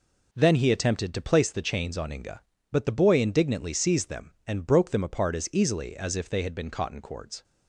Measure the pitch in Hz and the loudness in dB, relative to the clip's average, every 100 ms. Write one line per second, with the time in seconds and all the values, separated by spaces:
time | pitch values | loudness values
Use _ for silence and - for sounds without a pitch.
0 | _ _ _ - 156 151 131 110 120 107 | _ _ _ 2 4 6 4 4 2 0
1 | 92 104 - 160 - - - 101 85 85 | -4 -6 2 4 4 -2 -4 -4 -4 -4
2 | 78 69 62 - _ _ _ 143 - 117 | -6 -8 -12 -16 _ _ _ -2 -2 2
3 | 196 160 107 104 160 98 87 80 180 170 | 4 4 4 2 2 -2 -4 -2 0 0
4 | - 64 76 _ - 101 87 147 180 107 | -2 -10 -12 _ -6 -6 4 4 4 -2
5 | 90 - 92 82 - 196 185 92 62 - | -2 -2 -2 -2 -4 -2 0 -2 -6 -8
6 | 92 92 - 98 90 85 82 - 73 71 | -6 -4 -4 -4 -4 -6 -8 -6 -6 -8
7 | - 67 - - _ _ | -12 -14 -14 -18 _ _